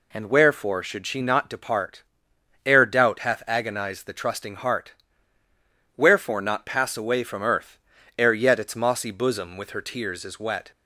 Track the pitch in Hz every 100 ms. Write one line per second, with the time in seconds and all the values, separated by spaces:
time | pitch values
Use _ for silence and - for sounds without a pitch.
0 | _ 110 104 139 151 - 104 92 - 104
1 | 95 135 127 131 - 110 - 107 92 -
2 | _ _ _ _ _ _ - 139 117 127
3 | 120 98 120 110 - 117 110 104 101 98
4 | - - 120 110 110 101 127 107 - _
5 | _ _ _ _ _ _ _ _ _ -
6 | 156 196 - 104 101 107 - 135 131 -
7 | 110 123 117 101 110 98 - _ _ _
8 | _ - 120 110 127 110 104 117 117 120
9 | 113 98 127 104 87 92 101 104 - 127
10 | 104 87 98 - 110 98 - _